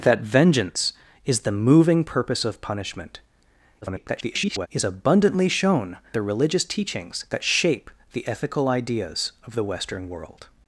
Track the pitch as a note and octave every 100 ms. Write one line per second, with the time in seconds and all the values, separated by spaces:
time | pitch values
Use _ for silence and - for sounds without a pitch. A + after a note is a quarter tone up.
0 | C3 A2+ A2 B2+ F3 C3 F#2 - - -
1 | - _ - B2 - G2+ A2+ D#3 E3 E3
2 | D#3+ C3+ A#2+ B2 A#2 - - G2+ F#2+ -
3 | E2 - _ _ _ _ _ _ - F#2+
4 | - - A#2 - G3+ - - C3+ G#2+ F#2
5 | C3 F#3+ G3 F#3 F#3 - F#3+ E3 F#2 F2+
6 | _ A#2 G#2 G#2+ D#3 F3+ - - G3 -
7 | F2 - - A2+ - - F3 A2+ - -
8 | _ B2 - A2+ D3 D3+ C3+ B2+ A#2+ A#2
9 | E2+ D2+ - _ - A2+ G2+ F2 - G2
10 | F2+ F2 D#2 - - _